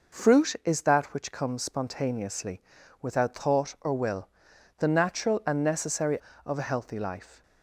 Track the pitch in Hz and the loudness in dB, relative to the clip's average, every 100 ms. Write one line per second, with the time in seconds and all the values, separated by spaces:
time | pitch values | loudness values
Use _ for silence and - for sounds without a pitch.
0 | _ - 220 262 311 - - 156 - 143 | _ 2 6 6 6 -2 -2 0 4 4
1 | - 139 - - 131 123 - 139 127 - | 2 -8 -8 -6 -4 -4 -6 -6 -6 -4
2 | 135 120 101 - 104 92 _ - - - | -4 -2 -6 -6 -8 -10 _ -20 -20 -12
3 | 127 131 123 - 151 139 143 - 156 131 | -4 0 0 0 0 2 0 -6 -4 -2
4 | 120 98 - _ _ - _ _ 156 160 | -2 -4 -8 _ _ -20 _ _ 2 2
5 | 180 - 226 214 - 147 151 156 156 - | 2 0 -2 0 0 0 0 -2 -4 -2
6 | 151 147 - - - 143 127 127 - 107 | -2 -2 -6 -18 -8 -6 -4 -4 -4 -8
7 | 101 92 - - _ _ | -6 -8 -16 -20 _ _